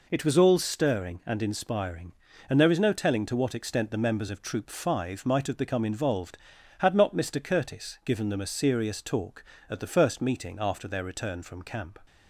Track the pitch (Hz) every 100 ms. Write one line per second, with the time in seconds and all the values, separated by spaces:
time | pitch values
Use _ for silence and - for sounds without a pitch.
0 | _ 160 156 143 185 180 - - 151 110
1 | 90 87 - 110 107 107 - 110 95 82
2 | 87 _ _ - - 135 160 170 208 196
3 | 175 117 104 123 127 117 - 123 110 110
4 | 113 110 104 101 - 113 - - 175 135
5 | 87 95 123 135 139 127 131 123 110 107
6 | 147 98 87 - - - - - 190 202
7 | 208 175 143 143 - 180 127 - - -
8 | - 110 107 98 95 - 143 123 107 107
9 | - 123 95 - - - - 110 - 180
10 | 139 - 123 123 87 92 104 92 98 95
11 | 92 - 110 87 87 90 90 117 85 -
12 | - _